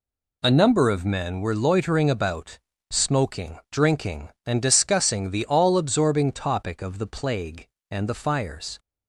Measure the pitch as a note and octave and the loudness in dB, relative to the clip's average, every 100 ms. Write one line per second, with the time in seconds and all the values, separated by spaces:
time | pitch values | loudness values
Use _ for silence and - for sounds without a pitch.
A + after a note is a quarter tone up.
0 | _ _ _ _ B2+ C3+ A3 G#3+ B2 G2 | _ _ _ _ 4 6 6 6 4 2
1 | F#2+ F#2+ F2 F#2 G#2+ G#2+ C3 F#3 E3+ D#3+ | 0 -2 -2 -4 -2 0 2 2 2 2
2 | D3+ A#2+ G2+ E2 - - _ _ _ - | 2 2 -2 -4 -10 -20 _ _ _ -4
3 | - C#3 C3 - E2 E2 _ - D3+ D3+ | 0 2 2 -2 -10 -12 _ 0 2 2
4 | G2+ D2+ D#2 _ - A#2+ C3 - - G3 | -2 -8 -12 _ -2 0 2 2 2 0
5 | - G#2 F#2+ G2+ A#2 D3 F3+ F3+ D3+ D3 | 0 -2 -4 -4 0 2 4 2 0 2
6 | D3+ D3+ C#3+ - C#3+ A#2 G#2 E2+ F#2+ G2 | 2 2 0 -2 -4 -4 -4 -8 -10 -8
7 | G#2+ - C#3 G#2+ E2 D#2+ - _ _ G2+ | -10 -6 -4 -4 -6 -12 -20 _ _ -4
8 | G#2+ A#2 D3 D3 F#2 D2 - - _ _ | -4 -4 -2 -2 -4 -10 -14 -14 _ _